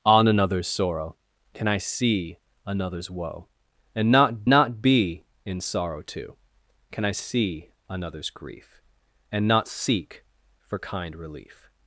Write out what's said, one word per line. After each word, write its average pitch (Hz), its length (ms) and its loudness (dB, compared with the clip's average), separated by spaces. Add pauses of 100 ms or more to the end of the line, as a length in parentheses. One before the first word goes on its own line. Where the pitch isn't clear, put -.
ON 110 220 8
ANOTHER'S 98 400 4
SORROW 82 480 -2 (380)
Can 110 140 -4
I 104 100 2
see 98 600 -2 (280)
another's 92 460 -4
woe, 85 340 -8 (500)
And 110 160 2
not 117 380 4
not 123 340 2
be 110 400 2 (220)
in 92 140 -6
sorrow 85 440 -6
too? - 320 -12 (560)
Can 107 120 -4
I 101 80 0
see 95 580 -4 (200)
another's 82 400 -8
grief, - 520 -16 (500)
And 104 160 0
not 110 200 4
seek - 560 -4 (440)
for 101 100 -6
kind 85 380 -8
relief? 78 540 -16 (160)